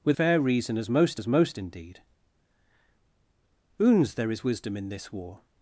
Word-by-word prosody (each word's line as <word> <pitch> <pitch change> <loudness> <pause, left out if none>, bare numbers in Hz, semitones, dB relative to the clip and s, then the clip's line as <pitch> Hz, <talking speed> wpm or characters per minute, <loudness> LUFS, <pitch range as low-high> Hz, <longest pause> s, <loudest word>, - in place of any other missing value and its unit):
With 150 -2 +2
fair 165 +3 +3
reason 125 -4 -1
as 115 0 -6
most 160 +5 +2
as - - -10
most, 155 +2 +2
indeed.... 90 -2 -14 1.8
Oons, 215 - +4
there 115 -2 -3
is 110 - -6
wisdom 110 -4 -4
in 100 -1 -9
this 100 0 -12
war. 90 -3 -13
120 Hz, 160 wpm, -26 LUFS, 100-155 Hz, 1.8 s, Oons